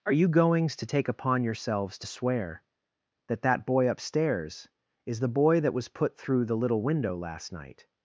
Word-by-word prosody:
Are - - 0
you 160 +7 +5
goings 165 -3 +4
to 115 - -7
take 140 +3 -1
upon 130 +1 0
yourselves 105 -3 -3
to - - -10
swear, 120 -10 -4 0.7
that 115 - -3
that 130 -2 +2
boy 130 -1 +3
upstairs 120 - -2 0.4
is 115 -2 -5
the 130 - +1
boy 150 +7 +4
that - - +2
was 125 -2 -4
put 150 - -3
through 130 -2 0
the 115 0 -2
little 115 -1 0
window 135 - -1
last 85 -2 -9
night? 70 -8 -15
125 Hz, 185 wpm, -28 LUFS, 110-140 Hz, 0.7 s, you